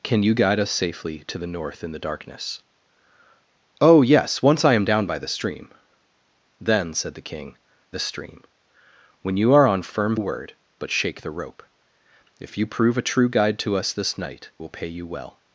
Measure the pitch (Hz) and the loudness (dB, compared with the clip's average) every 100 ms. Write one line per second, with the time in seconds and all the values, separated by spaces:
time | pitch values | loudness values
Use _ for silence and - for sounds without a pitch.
0 | - 110 104 117 98 104 101 - 87 - | 0 2 2 4 2 2 0 -2 -4 -4
1 | 82 78 - 90 87 87 76 - 85 78 | -8 -8 -10 -10 -8 -6 -8 -8 -10 -8
2 | 78 76 - 65 - - _ _ _ _ | -8 -8 -12 -14 -12 -14 _ _ _ _
3 | _ _ _ _ _ _ _ _ 151 165 | _ _ _ _ _ _ _ _ 8 8
4 | 123 147 - - 175 196 147 113 101 107 | 8 4 4 2 2 4 4 4 2 2
5 | 92 76 69 - 104 76 - _ _ _ | 0 -4 -8 -6 -6 -6 -16 _ _ _
6 | _ _ _ _ _ _ 90 107 85 78 | _ _ _ _ _ _ 0 0 0 -6
7 | 82 - - 78 69 _ _ _ _ - | -8 -12 -12 -12 -12 _ _ _ _ -10
8 | - - - - _ _ _ _ _ _ | -8 -10 -14 -18 _ _ _ _ _ _
9 | _ _ 95 95 113 143 131 95 87 - | _ _ -4 2 6 6 6 2 -4 -4
10 | 104 110 98 62 69 _ _ _ 73 - | 0 0 -2 -6 -10 _ _ _ -6 -4
11 | 95 78 82 78 71 - _ _ _ _ | -4 -6 -10 -10 -10 -14 _ _ _ _
12 | _ _ _ _ - - 107 - 117 120 | _ _ _ _ -12 -6 -4 2 2 2
13 | - - 123 113 107 107 107 98 - - | -2 2 2 2 0 -2 -2 -2 -2 -4
14 | 98 - 80 65 - _ 78 - 85 85 | -6 -6 -10 -10 -18 _ -16 -10 -10 -8
15 | 85 80 62 _ _ | -8 -10 -10 _ _